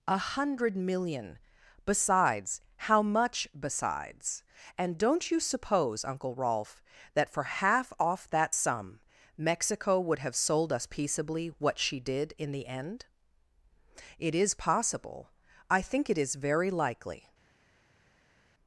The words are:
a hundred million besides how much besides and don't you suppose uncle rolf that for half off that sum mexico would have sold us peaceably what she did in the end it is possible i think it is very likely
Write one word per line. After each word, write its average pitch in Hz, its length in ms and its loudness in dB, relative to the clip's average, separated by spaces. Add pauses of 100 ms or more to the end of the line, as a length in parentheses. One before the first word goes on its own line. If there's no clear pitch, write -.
a 190 100 2
hundred 240 580 0
million 180 640 -2 (460)
besides 165 760 2 (160)
how 214 240 4
much 214 460 0 (120)
besides - 840 -4 (340)
and 180 200 -2
don't 262 320 2
you 330 100 2
suppose 156 680 0
uncle 127 300 -6
rolf 117 480 -2 (300)
that 147 160 2
for 147 140 -2
half 214 560 2
off 170 300 0
that 160 260 2
sum 113 480 -4 (360)
mexico 180 600 0
would 160 200 2
have 135 160 -4
sold 156 380 2
us 120 140 -2
peaceably 160 600 -4 (100)
what 143 200 2
she - 200 -2
did 135 380 -2
in 147 140 -6
the 139 160 -6
end 135 380 -8 (1120)
it 160 160 -2
is 196 200 2
possible - 760 -2 (400)
i 190 100 4
think 269 280 0
it 190 80 2
is 139 180 0
very 147 360 0
likely 127 580 -4 (1400)